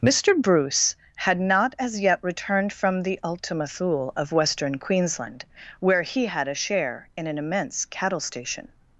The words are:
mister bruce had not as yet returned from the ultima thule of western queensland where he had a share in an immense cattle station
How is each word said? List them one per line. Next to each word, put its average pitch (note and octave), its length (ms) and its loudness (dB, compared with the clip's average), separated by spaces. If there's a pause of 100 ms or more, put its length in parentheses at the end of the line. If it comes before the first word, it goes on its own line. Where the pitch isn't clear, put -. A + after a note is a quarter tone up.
mister C#4 300 6
bruce F3+ 600 4 (200)
had F#3 240 2
not F#3+ 380 2
as A#3 220 -4
yet F#3+ 240 4
returned G3 500 -2
from F#3 300 0
the F#3 180 -4
ultima E3 460 -4
thule D3 500 -2
of D3+ 160 -2
western D3+ 460 0
queensland C3+ 680 -2 (360)
where F#3 220 4
he B3 240 -2
had D#3 240 -2
a C#3+ 100 -4
share D3 560 -4
in D#3+ 120 -6
an D3+ 100 -4
immense D#3 480 -4
cattle F#3 340 -4
station - 480 -8 (320)